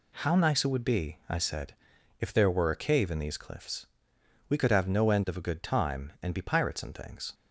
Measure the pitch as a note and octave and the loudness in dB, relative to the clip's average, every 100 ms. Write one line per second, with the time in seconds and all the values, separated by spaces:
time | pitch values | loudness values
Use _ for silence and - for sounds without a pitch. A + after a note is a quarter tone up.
0 | _ - C#3+ F3+ E3 D3 C3+ C3 A#2+ A2 | _ -4 2 4 4 2 0 0 0 0
1 | D2+ - - E2+ - D2+ C#2+ - _ _ | -2 -8 -6 -4 -2 -4 -8 -12 _ _
2 | _ _ - - G2 F2+ E2 D#2 - D3+ | _ _ -2 4 4 4 2 0 0 0
3 | F2+ D#2 D2 - - - - - - _ | 2 -2 -4 -6 -10 -14 -12 -14 -14 _
4 | _ _ _ _ _ D3+ B2+ G2+ F#2 G2 | _ _ _ _ _ 0 4 4 4 2
5 | A2 G#2 F#2+ F2 F2 E2 - B2 D2+ C2+ | 4 4 2 -4 -4 -6 -2 0 0 -4
6 | C#2 - F2 F2 - E3 G#2 - A1+ - | -10 -8 -4 -4 -2 -2 -2 -6 -10 -12
7 | - - - - _ | -14 -12 -14 -16 _